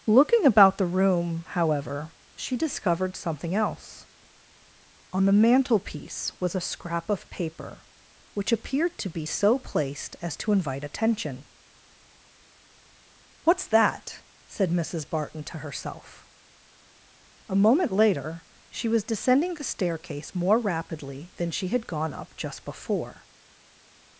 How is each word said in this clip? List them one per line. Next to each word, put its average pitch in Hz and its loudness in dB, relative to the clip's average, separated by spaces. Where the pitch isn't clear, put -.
Looking 302 6
about 196 6
the 185 2
room, 175 2
however, 151 -2
she - -6
discovered 185 -2
something 165 -4
else. 190 -4
On 190 2
the 196 6
mantelpiece 226 2
was 175 -2
a 180 -2
scrap - -6
of - -4
paper, - -8
which - -2
appeared 285 0
to - -6
be 156 -6
so 220 2
placed - -6
as 170 -6
to - 0
invite 147 0
attention. 151 -2
"What's - 2
that?" - 0
said 180 -2
Missus 165 -2
Barton 156 -6
to - -10
herself. - -10
A 190 -2
moment 233 4
later 170 2
she - -6
was 220 2
descending 277 0
the - -12
staircase 170 -6
more 185 2
rapidly 165 -4
than 170 -2
she 180 -4
had 220 -2
gone 156 -4
up - -12
just - -10
before. 143 -6